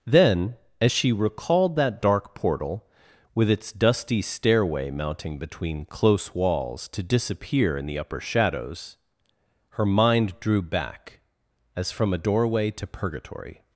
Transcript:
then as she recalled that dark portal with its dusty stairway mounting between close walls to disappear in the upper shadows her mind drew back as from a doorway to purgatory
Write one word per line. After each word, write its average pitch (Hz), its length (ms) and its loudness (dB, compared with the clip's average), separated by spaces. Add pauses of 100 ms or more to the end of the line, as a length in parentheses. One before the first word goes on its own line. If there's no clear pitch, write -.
then 117 500 4 (240)
as 120 120 4
she 127 240 2
recalled 165 640 0
that 131 240 -2
dark 101 340 2
portal 78 520 -4 (480)
with 113 160 4
its - 220 0
dusty 113 500 2
stairway 90 680 0
mounting 76 480 -6
between 78 480 -8
close - 480 2
walls 78 560 -2
to - 140 -6
disappear 101 760 0
in 69 80 -6
the 73 140 -6
upper 67 220 -8
shadows 78 760 -2 (760)
her 110 140 0
mind 107 540 4
drew 107 220 2
back 80 580 -8 (560)
as 92 160 -4
from 101 220 0
a 87 60 -2
doorway 107 520 0
to - 160 -10
purgatory - 720 -10 (160)